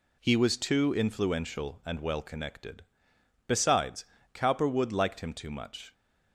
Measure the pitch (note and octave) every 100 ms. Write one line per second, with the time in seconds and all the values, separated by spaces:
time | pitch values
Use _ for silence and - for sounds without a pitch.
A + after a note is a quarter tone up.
0 | _ _ - A#2 A#2+ - - C#3 C#3+ A2
1 | A2 G#2+ G2 E2 E2 - C#2+ - E2 E2
2 | D#2 D#2 - D#2+ D2 - - - - _
3 | _ _ _ _ - A#2+ - A#2+ C2+ -
4 | - _ _ - C3 C3+ D3 B2+ B2 G2
5 | G2 - F2 - D#2 D2 G#1 - - _
6 | _ _ _